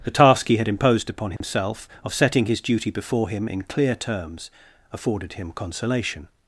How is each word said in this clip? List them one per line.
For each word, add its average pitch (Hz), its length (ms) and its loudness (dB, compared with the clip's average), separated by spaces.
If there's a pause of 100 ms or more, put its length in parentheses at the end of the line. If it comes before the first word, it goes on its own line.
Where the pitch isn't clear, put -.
The 113 80 -6
task 135 360 8
he 117 100 4
had 110 100 0
imposed 110 440 2
upon 101 200 -6
himself 104 600 -6 (160)
of 95 100 -6
setting 127 300 4
his 110 160 0
duty 113 280 0
before 110 400 -2
him 107 200 -4
in 95 140 -6
clear 131 340 0
terms 82 520 -8 (440)
afforded 104 400 -4
him 85 180 -8
consolation. 101 760 -6 (180)